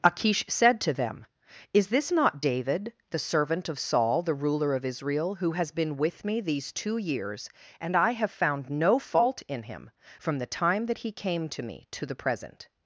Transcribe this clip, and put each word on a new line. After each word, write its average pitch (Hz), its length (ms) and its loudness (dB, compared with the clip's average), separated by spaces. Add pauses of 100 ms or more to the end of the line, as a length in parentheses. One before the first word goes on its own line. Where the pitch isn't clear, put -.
Achish 202 440 2
said 240 340 4
to 151 120 0
them, 120 320 -4 (480)
"Is 202 160 6
this 277 220 0
not 285 300 2
David, 139 540 0 (160)
the 160 80 -4
servant 156 500 0
of 147 100 -6
Saul 123 440 2
the 165 120 0
ruler 147 400 0
of 131 120 -2
Israel, 143 500 -2
who 170 160 0
has 170 200 -2
been 156 260 -2
with 156 260 0
me 214 160 -2
these 151 320 -2
two 220 260 -4
years, 107 520 -4 (300)
and 175 160 -2
I 180 160 6
have 226 200 -2
found 143 380 0
no 165 300 4
fault - 480 2
in 123 160 -4
him 107 260 -12 (300)
from 147 200 -2
the 123 80 -2
time 190 380 0
that 226 140 -4
he 226 120 -6
came 170 380 -2
to - 140 -6
me 107 280 -10
to - 140 -6
the 131 100 -6
present?" - 540 -4 (160)